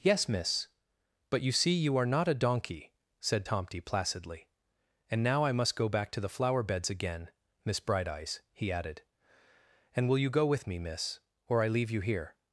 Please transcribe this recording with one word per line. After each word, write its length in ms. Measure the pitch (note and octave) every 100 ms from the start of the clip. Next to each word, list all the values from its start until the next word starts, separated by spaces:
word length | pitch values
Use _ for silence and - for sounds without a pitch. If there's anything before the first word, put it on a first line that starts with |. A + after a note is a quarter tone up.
"Yes, 240 | F#3 G3+ -
Miss! 400 | G2+ - - - _ _ _ _ _ _
but 140 | C3
you 80 | C3
see 220 | B2 E3+
you 220 | F3 D3+
are 120 | C3 B2
not 200 | C#3+ F3
a 60 |
donkey," 580 | C3+ B2 B2 - E2+ - _ _ _
said 260 | - A2
Tomty 380 | G2 G2+ F2+ F2
placidly. 680 | - G2+ F#2 F#2+ E2+ E2 _ _ _ _ _ _ _
"And 140 | A2+
now 200 | A#2 C#3+
I 60 | D3
must 240 | B2 A#2+
go 140 | - A2+
back 240 | G#2+ G#2
to 80 | -
the 80 | G2
flower 340 | - B2+ C3
beds 260 | G#2 F#2 F2
again, 420 | F#2+ F#2 E2 E2 _ _ _
Miss 160 | A2 G2+
Brighteyes," 600 | - G2 E2+ D#2 D#2 - _
he 180 | - G#2
added. 320 | F2 D#2+ D2+ _ _ _ _ _ _ _ _ _ -
"And 120 | B2
will 100 | C3+
you 120 | C3+
go 160 | C#3+ D3+
with 220 | C#3+ -
me, 100 | F2
Miss, 400 | E2+ D#2+ - - _ _ _
or 140 | A#2
I 40 | A2
leave 240 | A2+ A2+
you 80 | A2
here?" 380 | G2 G2 D2+ _ _